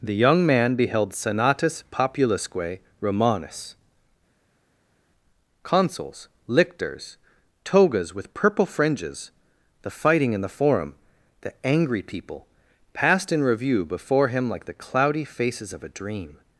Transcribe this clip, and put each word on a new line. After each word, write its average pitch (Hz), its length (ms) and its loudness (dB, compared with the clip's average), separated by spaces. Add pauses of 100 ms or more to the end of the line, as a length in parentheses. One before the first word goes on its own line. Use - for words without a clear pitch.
The 107 120 -4
young 147 320 4
man 123 280 2
beheld 113 380 0
Senatus 127 760 -2
Populusque 95 880 -2 (220)
Romanus; 104 760 -2 (1900)
consuls, - 640 -2 (220)
lictors, 92 680 -2 (460)
togas 117 500 4
with 98 220 -12
purple 208 320 2
fringes; 117 640 -4 (520)
the - 80 -8
fighting 151 420 2
in 98 80 -2
the 95 140 -8
Forum, 101 400 0 (480)
the 104 100 -8 (120)
angry 131 380 0
people, - 440 -12 (460)
passed 185 380 0
in 160 100 2
review 120 440 0
before 131 500 0
him 127 140 -2
like 92 160 -6
the - 160 -14
cloudy 147 420 0
faces 120 500 -6
of 76 120 -12
a 76 40 -14
dream. 98 500 -10 (220)